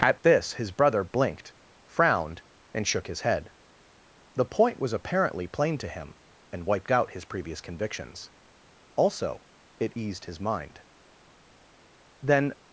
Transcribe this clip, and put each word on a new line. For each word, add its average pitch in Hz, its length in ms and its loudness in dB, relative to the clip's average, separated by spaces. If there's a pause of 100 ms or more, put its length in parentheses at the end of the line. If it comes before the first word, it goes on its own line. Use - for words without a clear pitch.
At 127 200 4
this 151 300 6
his 107 180 -6
brother 120 320 4
blinked, 110 500 -2 (320)
frowned, 90 560 2 (320)
and 107 140 -2
shook - 180 -2
his 87 160 -8
head. 92 300 -2 (840)
The 127 160 0
point 233 300 2
was 120 140 -2
apparently 120 520 -2
plain 156 320 -2
to 104 100 -8
him 80 280 -12 (360)
and 87 160 -8
wiped 98 240 0
out 123 220 2
his 90 140 -12
previous 82 360 -8
convictions. 85 720 -8 (640)
Also, 123 500 0 (320)
it 110 200 -2
eased 107 260 -6
his 85 160 -12
mind. 95 460 -6 (1400)
"Then 139 320 4 (180)